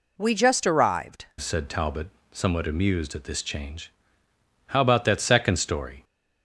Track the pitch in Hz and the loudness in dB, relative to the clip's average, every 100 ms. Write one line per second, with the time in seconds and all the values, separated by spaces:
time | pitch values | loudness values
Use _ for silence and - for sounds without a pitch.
0 | _ - 214 208 247 254 190 156 113 87 | _ -4 -2 4 2 4 2 4 4 2
1 | 64 - - - - 82 73 - 78 78 | -6 -18 -20 -12 -4 -4 -4 -4 -2 -4
2 | 80 _ _ - 98 85 80 78 98 90 | -10 _ _ -2 0 0 -2 0 0 0
3 | 76 76 - 73 - 76 71 80 - _ | -4 -10 -8 -8 -8 -8 -10 -14 -16 _
4 | _ _ _ _ _ _ - 135 127 120 | _ _ _ _ _ _ -4 0 4 4
5 | - 101 - 120 - 90 - 76 65 67 | 4 0 4 4 4 -2 -2 -4 -6 -14
6 | _ _ _ _ | _ _ _ _